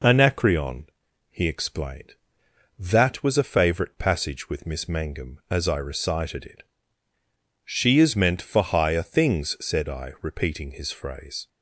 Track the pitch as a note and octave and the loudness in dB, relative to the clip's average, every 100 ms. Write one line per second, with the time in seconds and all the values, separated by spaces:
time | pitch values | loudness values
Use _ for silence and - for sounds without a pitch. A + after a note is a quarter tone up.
0 | B2 B2+ C#3 - A2 E2 C#2 B1+ D#2+ _ | 6 6 6 4 2 2 0 -8 -14 _
1 | _ _ _ - E2+ - - - C#2 C2+ | _ _ _ -2 -2 -2 -8 -6 -8 -10
2 | - _ _ _ _ _ _ - F2+ A2 | -20 _ _ _ _ _ _ -12 2 4
3 | C3 - C#3+ C#3 C3+ - F2 F2 F#2 _ | 4 0 0 0 2 4 4 2 -4 _
4 | F#2+ E2+ - C#2 - F2+ D#2+ D2+ - E2 | -2 0 -4 -8 -8 -8 -6 -8 -4 -4
5 | D#2 C#2 B1+ C#2 _ F2+ E2 D2 C#2 - | -4 -8 -12 -16 _ -2 0 -2 -4 -6
6 | - E2 D#2+ - - - - _ _ _ | -2 -2 -4 -8 -12 -20 -20 _ _ _
7 | _ _ _ _ _ _ - - B2 C#3 | _ _ _ _ _ _ -10 0 4 6
8 | D#3+ G#2+ F2+ F2 - A2 F#2 E2+ D#2+ E2 | 4 4 2 0 0 0 2 2 2 0
9 | E2 - D#3 E2+ C#2+ - - E2 D2 C2 | 0 0 2 0 -4 -8 -4 -4 -4 -8
10 | C2 - D#2+ - E2+ D2+ C#2+ - D2 - | -10 -10 -10 -4 -4 -4 -12 -10 -12 -10
11 | C#2 C2 - - - _ | -10 -12 -14 -16 -16 _